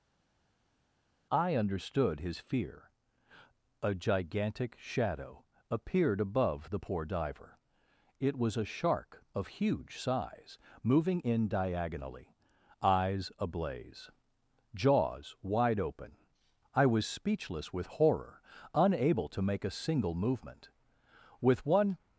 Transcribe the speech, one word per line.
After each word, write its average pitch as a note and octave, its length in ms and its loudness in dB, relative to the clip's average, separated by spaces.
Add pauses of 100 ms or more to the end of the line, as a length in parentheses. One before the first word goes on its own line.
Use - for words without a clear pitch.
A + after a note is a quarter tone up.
(1300)
I E3 240 2
understood G2 680 0
his E2+ 180 -6
fear. - 500 -6 (920)
A G#2 100 0
gigantic G2+ 880 -2
shadow D2+ 680 -4 (240)
appeared A#2 520 0
above G2 500 0
the F#2+ 80 -4
poor E2+ 260 -4
diver. D#2 540 -6 (600)
It C#3 180 -2
was A#2 180 0
a A2 100 -2
shark - 580 -4 (120)
of G2+ 120 -4
huge - 500 -4
size, - 600 -6 (260)
moving D#3+ 360 4
in A2+ 300 0
diagonally, E2+ 840 -4 (460)
eyes F#2+ 580 2
ablaze, D#2+ 720 -6 (640)
jaws F2+ 680 2
wide G#2+ 380 2
open! - 380 -6 (580)
I C3+ 100 6
was A2+ 220 4
speechless - 680 -4
with F2+ 140 -4
horror, G2 540 2 (340)
unable C3+ 540 2
to - 120 -4
make G2 240 0
a G2 60 -2
single A2+ 440 0
movement. F#2+ 540 -4 (720)
With B2 240 4
one G3 320 2 (220)